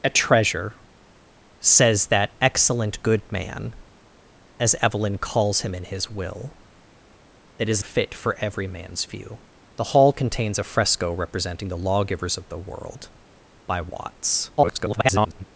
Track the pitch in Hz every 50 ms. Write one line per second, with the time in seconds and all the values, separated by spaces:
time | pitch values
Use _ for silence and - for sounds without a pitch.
0 | - 135 - - - - 131 113 107 - - 82 95 107 - - - - - -
1 | - - - - - - - - - - - _ - - - - 131 117 110 104
2 | - - 113 101 101 - - - 127 131 - - - - 113 120 113 104 - -
3 | - 113 110 107 - - - 95 92 - - - - 117 - - - - - -
4 | - - - - - - - - - - - - 120 113 - - - 113 110 104
5 | 107 101 101 - - - - 120 104 104 101 - - 107 90 90 90 - 98 92
6 | - - 110 98 92 - - - - 143 - - - - - - - - - -
7 | - _ - - _ - _ - _ - - - 113 110 110 101 - - - 123
8 | - - - - - 117 - - 107 104 - - 98 92 92 85 90 90 90 -
9 | - - - 101 - - 117 - - - _ - - - - - 117 - - 143
10 | 135 143 139 - 131 117 - - 117 107 101 107 98 - - 117 104 - - -
11 | 92 85 85 92 85 - - 95 87 90 87 - 104 92 90 85 92 95 95 101
12 | 101 98 95 87 90 90 - - - - 85 85 - - - - - - - -
13 | - - - - - - - - - - - - _ - 92 87 80 90 - -
14 | - - - - - - - - - - - - 143 - - - - 95 104 -
15 | - - - 104 107 - - - 95 - -